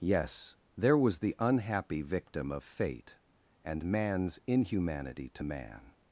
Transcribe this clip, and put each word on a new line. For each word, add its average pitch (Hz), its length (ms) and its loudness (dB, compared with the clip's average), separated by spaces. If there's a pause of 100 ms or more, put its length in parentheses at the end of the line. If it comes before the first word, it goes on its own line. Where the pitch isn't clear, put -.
Yes, - 520 0 (200)
there 131 220 4
was 123 220 4
the 104 180 0
unhappy 107 640 0
victim 73 500 -4
of 71 120 -4
fate, - 560 -6 (440)
and 80 220 -4
man's 95 600 0
inhumanity 80 840 0
to - 160 -8
man. 58 540 -8 (160)